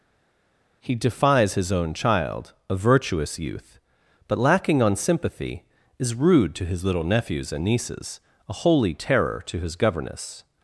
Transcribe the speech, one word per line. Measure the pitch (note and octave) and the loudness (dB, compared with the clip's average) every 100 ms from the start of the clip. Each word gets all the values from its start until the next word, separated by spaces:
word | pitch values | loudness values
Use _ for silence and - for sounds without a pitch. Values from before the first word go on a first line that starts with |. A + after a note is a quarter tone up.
| _ _ _ _ _ _ _ _ | _ _ _ _ _ _ _ _
He | - A#2+ | -6 -2
defies | B2+ - C#3+ C#3 G2+ | -2 2 4 4 4
his | - F2+ | 0 -2
own | F#2 E2 | -2 -2
child, | D#2 B2 G2+ C2+ G#1+ - _ - | -2 0 2 0 -6 -12 _ -6
a | F#2+ | -2
virtuous | A2 C3 - E2+ D2 - | 4 4 2 -4 -4 -6
youth, | D2 G1+ - - _ _ _ _ _ | -8 -8 -16 -20 _ _ _ _ _
but | G2+ | 0
"lacking | B2+ F#3+ - D3 | 2 2 2 2
on | A2 G2 | 2 2
sympathy;" | - E3+ G#2+ - C2+ - _ _ _ _ | 0 0 -2 -6 -10 -10 _ _ _ _
is | B2+ A#2 | -6 0
rude | D#3 E3+ F2 - | 4 6 4 -2
to | F2 | -6
his | F2+ | -2
little | F#2+ F2 | 0 0
nephews | D#2+ A2+ - D2+ C2 | 0 0 0 -6 -4
and | D2 | -4
nieces; | F2+ A#2+ - - - - _ _ - | 0 0 -2 -10 -12 -16 _ _ -14
a | |
holy | G#2 F3 D#3 G2+ | -2 2 4 2
terror | D2+ - B2+ C#2+ A1+ - | -2 0 0 0 -4 -8
to | E2+ | -6
his | E2+ D#2+ | -6 0
governess. | A2 E2+ B1+ - - - _ _ | 0 0 -8 -12 -16 -18 _ _